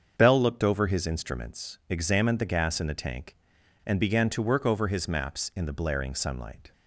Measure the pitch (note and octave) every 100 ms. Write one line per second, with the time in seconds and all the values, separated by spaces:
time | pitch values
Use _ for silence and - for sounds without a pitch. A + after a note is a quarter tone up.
0 | _ - A#2 C3+ A#2+ - G#2 G2+ G2+ F#2
1 | E2+ D#2+ - B1 A#1 - - - _ E2+
2 | E2+ G2 A#2 A#2 F#2+ F2 D#2+ - D#2 D2
3 | - B1+ - _ _ _ _ _ - G2
4 | G2+ A2 A2+ A2+ A2 C#3 B2 G#2+ G#2 G2
5 | - D#2 C#2 - - - D#2 C#2+ E2 C#2
6 | C2+ C2+ D2+ B1+ A#1 - - _